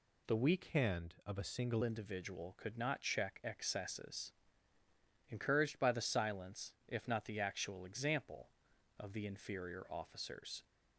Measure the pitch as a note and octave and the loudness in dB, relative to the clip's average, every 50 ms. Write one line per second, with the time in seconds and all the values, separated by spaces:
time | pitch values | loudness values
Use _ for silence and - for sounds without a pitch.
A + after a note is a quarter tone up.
0 | _ _ _ _ _ - A#2 A2 A#2+ D3+ F#3 F3+ - - - D3+ B2+ G#2+ F2+ E2+ | _ _ _ _ _ 2 4 6 6 4 4 4 0 0 4 4 6 6 4 2
1 | E2+ E2+ - - _ G2+ G2+ G2 - - - - B2 B2 A2+ A2+ B2 A#2 A2 A2+ | -2 -6 -10 -10 _ -4 -2 -2 -2 -2 -2 -2 0 2 4 4 2 2 0 -2
2 | G#2 F#2 G2 F#2 E2+ G2 F#2+ E2 E2+ F2+ F#2 - - A2 A2 A#2 A#2 C3 C#3+ - | -4 -4 -4 -4 -4 -4 -6 -6 -6 -6 -8 -6 -6 -6 -4 -2 0 0 -2 -2
3 | - - - - G2+ F#2+ _ - - A#2 G#2 - - - - G2+ F#2 - - - | 0 0 2 2 2 0 _ -6 -6 -6 -6 -2 -4 -2 -2 -2 -2 -4 -6 -8
4 | - - - - - - _ _ _ - _ _ _ _ _ _ _ _ _ _ | -10 -8 -8 -8 -8 -10 _ _ _ -20 _ _ _ _ _ _ _ _ _ _
5 | _ _ _ _ _ - A#2 A2 - - C#3 D3 D3+ C#3+ - - C3+ B2+ A#2 A#2+ | _ _ _ _ _ -10 -8 -2 2 4 6 6 6 4 2 4 6 6 6 4
6 | A2+ - - B2 G#2+ G#2+ G#2 F#2+ F#2 F#2 F#2+ - - - _ _ _ - B2+ A2 | 0 2 2 4 4 2 0 -2 -6 -8 -8 -10 -12 -12 _ _ _ -4 -4 -2
7 | - - A#2 G#2+ - - G#2+ G#2+ G2+ G2 - - - - G2 F#2 F2+ F#2 G#2 A#2+ | 0 2 0 0 0 -2 0 0 0 0 0 -2 -4 -2 -4 -6 -8 -8 -6 -2
8 | C3 D3 D#3 C3+ - - D#2+ - - - _ _ _ _ _ _ _ _ _ - | 0 2 2 2 0 -6 -12 -12 -12 -18 _ _ _ _ _ _ _ _ _ -10
9 | G#2+ G2+ G2 G#2+ G#2 G#2 G2+ G#2 - - G2+ F#2+ F2+ F2+ F2+ F#2 - - E2 E2+ | -8 -6 -4 -4 -2 -2 -4 -6 -4 -4 -4 -2 -2 -4 -6 -6 -6 -6 -6 -6
10 | E2 - - - - - - - - - - - - _ _ _ _ _ _ | -6 -6 -8 -10 -8 -8 -8 -10 -8 -10 -12 -12 -12 _ _ _ _ _ _